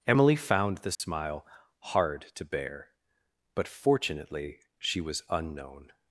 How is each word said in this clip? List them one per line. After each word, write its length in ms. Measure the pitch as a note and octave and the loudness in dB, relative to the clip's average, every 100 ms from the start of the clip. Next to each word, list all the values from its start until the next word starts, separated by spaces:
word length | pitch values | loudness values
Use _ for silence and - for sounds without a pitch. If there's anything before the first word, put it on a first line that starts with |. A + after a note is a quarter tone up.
| - | 4
Emily 280 | C#3 C#3+ | 6 6
found 440 | D3+ - G2 G2+ F#2 | 4 2 2 2 -2
the 120 | G2 | -6
smile 540 | - - D#2 D2+ D2+ - - _ _ | -6 -4 -4 -4 -6 -10 -20 _ _
hard 480 | - G2+ E2 C#2+ - | 0 2 2 -2 -12
to 100 | - | -14
bear, 460 | D#2 D2+ C#2 C#2+ - _ _ _ _ _ _ | -6 -6 -6 -10 -18 _ _ _ _ _ _
but 140 | - - | -6 -6
fortunately 920 | - C#3 C#3 - D2+ - D2+ D2 - _ _ | 0 2 2 0 -6 -6 -8 -8 -12 _ _
she 200 | - F#2 | -4 -4
was 220 | D#2 D2+ - | -4 -6 -4
unknown. 640 | F2 D#2+ D2 C2+ C#2 C#2+ _ _ | -4 -4 -8 -12 -16 -20 _ _